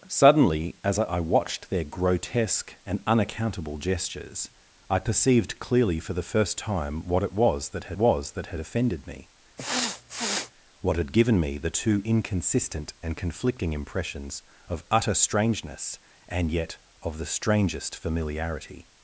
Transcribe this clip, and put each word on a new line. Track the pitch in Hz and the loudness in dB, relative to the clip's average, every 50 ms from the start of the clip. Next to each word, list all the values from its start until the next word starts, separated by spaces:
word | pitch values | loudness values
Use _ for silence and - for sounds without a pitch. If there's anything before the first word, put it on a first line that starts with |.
| - | -10
Suddenly, | - - - 139 139 151 156 131 87 80 78 80 73 - - - | -6 2 8 8 10 10 10 6 6 4 2 -2 -4 -6 -2 0
as | 101 95 | 0 2
I | 101 110 - 87 87 | 2 0 0 0 0
watched | 82 80 95 - 85 - - - - - | 0 4 2 2 2 2 -8 -10 -6 -2
their | 101 87 80 | -2 -2 -2
grotesque | 73 - 90 90 90 92 87 - - - 117 113 98 - - - - - - _ | -2 -2 0 2 4 2 2 0 -2 0 0 0 0 -2 -4 -6 -10 -18 -16 _
and | 98 92 101 - | -6 -6 -4 0
unaccountable | 110 113 113 101 - - - 113 113 92 - 80 76 76 | 2 2 2 2 0 -2 -2 -2 -2 -2 -4 -6 -6 -6
gestures, | 76 78 92 92 85 - - - - - 69 - - - - _ _ _ _ _ _ _ - | -4 -2 -2 0 0 -2 -6 -8 -10 -12 -10 -10 -10 -10 -10 _ _ _ _ _ _ _ -2
I | 95 95 | -2 0
perceived | - 120 107 - - 135 127 120 95 - - - | 0 0 0 2 4 6 4 4 4 2 -8 -12
clearly | - - 123 123 120 98 85 80 | -4 2 4 4 4 4 2 -2
for | - - 87 | -2 -2 -4
the | 90 85 | -4 -4
first | - - 110 107 92 - | 0 2 2 2 2 -2
time | - - 110 101 87 73 71 76 80 87 | -6 -4 -2 -2 -2 -2 -2 -4 -6 -2
what | 90 87 92 98 | 0 0 0 0
it | - - | 0 2
was | 101 120 110 78 73 71 - | 2 4 4 2 0 -6 -6
that | - 90 - | -8 -10 -8
had | - 92 | -8 -2
was | 95 110 120 85 73 71 - | 2 4 4 4 2 -2 -6
that | - 92 82 | -8 -8 -8
had | - - 76 | -6 -8 -8
offended | 78 - - 120 123 120 92 76 - | -8 -4 -2 0 0 0 -2 -4 -8
me, | - - 67 65 _ _ _ _ _ _ - - - 240 254 247 220 175 - - - - - 240 202 208 196 - - _ - _ _ _ _ | -14 -16 -16 -18 _ _ _ _ _ _ -12 -8 -6 -4 -4 -4 -4 -8 -12 -16 -16 -8 -6 -4 -4 -4 -4 -6 -10 _ -20 _ _ _ _
what | - 90 82 | -2 0 0
had | 78 82 69 | 0 -2 2
given | - 110 117 123 113 92 | 4 4 4 6 4 4
me | 80 71 71 73 | 4 2 -2 -4
the | 73 80 | -4 -4
two | - - - 113 107 101 98 | -4 0 0 2 0 2 2
inconsistent | 113 113 113 104 - 98 87 - - - 127 - - - 80 73 - - _ | 2 0 0 0 0 -4 -4 -2 0 0 0 -2 -2 -6 -8 -8 -8 -12 _
and | - 82 80 | -6 -6 -4
conflicting | - - 85 - - - 127 123 - 101 82 | -2 -4 -4 -4 0 -2 -2 -2 0 -2 -2
impressions | 78 73 71 - - 95 85 - - 71 69 69 - - _ - - - - - | -2 -4 -6 -4 -4 -4 -4 -4 -8 -10 -10 -10 -12 -12 _ -20 -20 -20 -8 -8
of | 87 78 - _ | -8 -8 -2 _
utter | 110 113 - 107 95 | 2 2 2 2 2
strangeness | - - - - 104 107 117 107 - - 78 65 - - - - - _ - - _ - - | 0 0 2 2 2 4 2 2 0 -4 -10 -12 -10 -12 -12 -12 -14 _ -20 -20 _ -14 -6
and | - 90 87 78 | -2 0 0 0
yet | 80 82 80 - - - _ _ _ _ | 0 -2 -2 -4 -10 -18 _ _ _ _
of | - 87 76 78 | -8 -8 -6 -6
the | 78 | -6
strangest | - - - - 110 107 107 101 87 - 69 - - - | -6 -6 -4 0 2 4 4 4 2 0 -4 -8 -10 -12
familiarity. | - - 85 80 82 80 76 76 76 80 82 80 73 - - 73 71 - _ _ _ | -6 -4 -2 -2 -2 -2 -2 -4 -4 -4 -4 -6 -6 -8 -14 -16 -18 -18 _ _ _